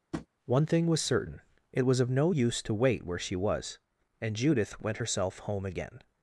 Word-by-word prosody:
One 130 +5 +3
thing 165 +1 +2
was 160 -3 +3
certain: - - -1 0.3
it 130 - +2
was 130 0 +4
of 130 -1 +2
no 145 +7 +3
use 125 -9 +2
to 110 - -2
wait 125 -1 +2
where 85 +1 -5
she 95 0 -4
was, 105 +3 -2 0.4
and 110 -1 -4
Judith 125 -4 +1
went 110 +1 -3
herself 110 -5 -2
home 100 -2 -5
again. 90 -3 -8
120 Hz, 195 wpm, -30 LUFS, 105-135 Hz, 0.4 s, was